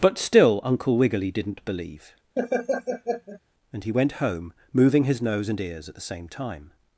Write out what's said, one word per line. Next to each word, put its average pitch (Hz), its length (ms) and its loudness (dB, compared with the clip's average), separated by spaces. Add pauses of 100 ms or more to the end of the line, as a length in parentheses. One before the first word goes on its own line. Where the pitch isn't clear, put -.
But 285 160 4
still 120 460 6
Uncle 127 340 0
Wiggily 107 320 2
didn't 101 340 -6
believe, 85 520 -10 (1600)
and 104 100 -8
he 110 80 -6
went 127 320 0
home, 87 320 -4 (180)
moving 135 340 6
his 131 140 -2
nose 107 280 -2
and 107 120 -4
ears 82 280 -8
at - 80 -18
the - 80 -18
same 85 260 -12
time. 85 440 -12 (260)